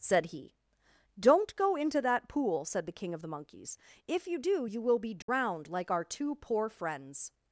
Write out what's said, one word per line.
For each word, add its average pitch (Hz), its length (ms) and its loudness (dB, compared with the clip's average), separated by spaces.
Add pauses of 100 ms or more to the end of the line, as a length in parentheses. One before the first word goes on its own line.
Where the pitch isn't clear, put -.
said 170 240 4
he. 143 280 -12 (640)
"Don't 302 360 6
go 392 200 4
into 302 260 2
that 247 260 0
pool!" 180 380 0
said 170 220 -4
the 170 100 -10
King 175 160 -6
of 160 80 -8
the 160 80 -10
Monkeys. 151 500 -12 (300)
"If 349 200 -2
you 339 100 -4
do, 320 280 0
you 226 160 -4
will 233 200 4
be 220 160 -6
drowned, 185 540 -2
like 180 200 -4
our 175 140 2
two 285 320 -4
poor 220 340 -2
friends!" 143 640 -8 (200)